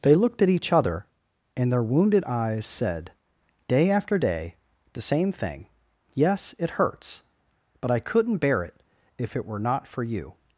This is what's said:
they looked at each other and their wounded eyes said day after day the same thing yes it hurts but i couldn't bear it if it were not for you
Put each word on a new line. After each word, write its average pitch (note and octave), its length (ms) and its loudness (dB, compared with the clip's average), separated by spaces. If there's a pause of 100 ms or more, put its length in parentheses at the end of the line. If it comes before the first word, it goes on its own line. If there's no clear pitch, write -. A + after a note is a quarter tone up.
they C#3+ 140 8
looked A3 260 0
at F#3 80 4
each F3+ 240 0
other G2+ 320 0 (500)
and B2 160 0
their B2 120 2
wounded F3+ 420 2
eyes A2+ 400 -2
said F2 460 -4 (560)
day C#3+ 220 4
after G3+ 280 0
day F2 380 -2 (380)
the B2 80 -8
same E3+ 300 0
thing D#2 360 -8 (460)
yes F3+ 460 0
it E3+ 120 -2
hurts - 520 -4 (580)
but B2 100 -2
i A#2+ 80 2
couldn't A3 400 0
bear C3+ 240 2
it E2+ 120 -10 (420)
if A2+ 200 -6
it G#2+ 80 -4
were G#2+ 140 -8
not B2 280 -2
for - 160 -8
you G2+ 320 -6 (220)